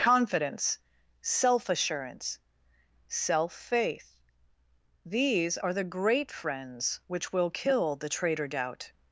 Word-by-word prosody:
Confidence, 225 Hz, -, +4 dB, 0.4 s
self 255 Hz, -, +3 dB
assurance, 150 Hz, -7 st, -1 dB, 0.7 s
self 160 Hz, -, +1 dB
faith 235 Hz, -, -2 dB, 0.9 s
these 200 Hz, -5 st, +2 dB
are 180 Hz, -2 st, -1 dB
the 195 Hz, +1 st, -1 dB
great 215 Hz, +10 st, +1 dB
friends 125 Hz, -2 st, -3 dB
which 180 Hz, 0 st, -4 dB
will 175 Hz, -2 st, +2 dB
kill 240 Hz, -, +1 dB
the 150 Hz, +1 st, -7 dB
traitor 160 Hz, -3 st, 0 dB
doubt. 125 Hz, -2 st, -5 dB
180 Hz, 105 wpm, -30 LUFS, 150-235 Hz, 0.9 s, Confidence